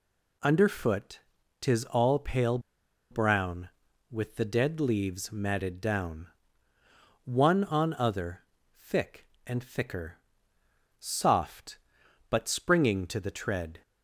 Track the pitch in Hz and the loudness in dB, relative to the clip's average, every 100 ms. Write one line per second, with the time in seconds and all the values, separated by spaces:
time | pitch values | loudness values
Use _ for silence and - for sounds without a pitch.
0 | _ _ _ _ 143 156 202 - 120 98 | _ _ _ _ 2 4 4 2 0 0
1 | - - _ _ _ _ - 113 120 120 | -4 -20 _ _ _ _ 0 0 0 2
2 | 120 143 - 127 120 123 - _ _ _ | 2 2 0 -2 0 -2 -6 _ _ _
3 | _ - 107 104 90 87 90 _ _ _ | _ 0 4 4 0 -6 -12 _ _ _
4 | _ 110 107 - 107 117 139 160 139 107 | _ -6 -6 -4 -2 0 0 0 0 0
5 | 98 92 - 107 101 101 92 90 107 101 | -2 -6 -10 -6 -2 -2 -4 -4 -2 -2
6 | 87 80 85 _ _ _ _ _ _ _ | -2 -8 -16 _ _ _ _ _ _ _
7 | _ _ - 123 147 190 196 156 160 156 | _ _ -4 2 4 4 0 0 -2 0
8 | 120 98 85 87 _ _ _ _ - 180 | 0 0 -6 -8 _ _ _ _ -4 -4
9 | - - _ _ - 123 - - 123 90 | -4 -14 _ _ -6 -6 -4 -6 -6 -6
10 | 82 - _ _ _ _ _ _ _ _ | -8 -14 _ _ _ _ _ _ _ _
11 | - - 175 101 80 - - - _ _ | -10 0 2 2 0 -14 -20 -20 _ _
12 | _ _ _ 113 - - - 175 131 98 | _ _ _ -2 -2 -6 2 4 4 2
13 | 90 110 95 - - 95 82 82 _ _ | -2 -4 -6 -6 -4 -4 -6 -12 _ _